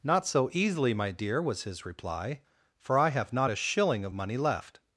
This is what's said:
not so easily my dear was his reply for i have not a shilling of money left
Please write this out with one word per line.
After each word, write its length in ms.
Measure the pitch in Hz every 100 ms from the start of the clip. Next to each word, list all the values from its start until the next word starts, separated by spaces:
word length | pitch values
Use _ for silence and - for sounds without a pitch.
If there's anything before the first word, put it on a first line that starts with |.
not 220 | 139 180
so 240 | - 143 131
easily 400 | 170 208 165 127
my 180 | 107 101
dear 300 | 90 104 127
was 220 | 170 101
his 220 | 104 87
reply 560 | 90 87 90 82 104 143 _ _ _ _
for 200 | - 135
i 120 | 156
have 220 | 135 104
not 180 | 120 135
a 60 |
shilling 500 | 104 - - 202 110
of 80 | 98
money 260 | 98 98 123
left 420 | 147 98 - - _